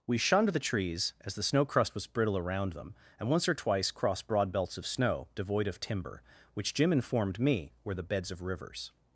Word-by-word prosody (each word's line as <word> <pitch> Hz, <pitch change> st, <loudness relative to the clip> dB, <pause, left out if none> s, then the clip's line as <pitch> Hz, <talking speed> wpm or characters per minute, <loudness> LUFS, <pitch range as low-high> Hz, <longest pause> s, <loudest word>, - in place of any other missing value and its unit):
We 120 Hz, 0 st, +2 dB
shunned 195 Hz, -, +5 dB
the 165 Hz, -6 st, +1 dB
trees, 95 Hz, -, 0 dB
as 100 Hz, -, -6 dB
the 105 Hz, -, -5 dB
snow 140 Hz, +5 st, +5 dB
crust 145 Hz, -, +2 dB
was 105 Hz, -3 st, -5 dB
brittle 110 Hz, -4 st, +1 dB
around 95 Hz, +1 st, -2 dB
them, -, -, -13 dB, 0.2 s
and 110 Hz, -, -3 dB
once 165 Hz, +4 st, +4 dB
or 180 Hz, -, +5 dB
twice 95 Hz, -10 st, +1 dB
crossed -, -, -1 dB
broad 100 Hz, -3 st, +2 dB
belts 95 Hz, -2 st, -2 dB
of -, -, -9 dB
snow, -, -, 0 dB
devoid 100 Hz, +1 st, -1 dB
of 90 Hz, -3 st, -5 dB
timber, 100 Hz, -6 st, -6 dB, 0.3 s
which 105 Hz, 0 st, -2 dB
Jim 155 Hz, +5 st, +4 dB
informed 120 Hz, -, +1 dB
me 140 Hz, +2 st, +2 dB
were 105 Hz, -4 st, -4 dB
the 90 Hz, -1 st, -6 dB
beds 95 Hz, +1 st, -3 dB
of 90 Hz, -1 st, -9 dB
rivers. 90 Hz, -9 st, -7 dB
100 Hz, 215 wpm, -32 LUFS, 95-120 Hz, 0.3 s, shunned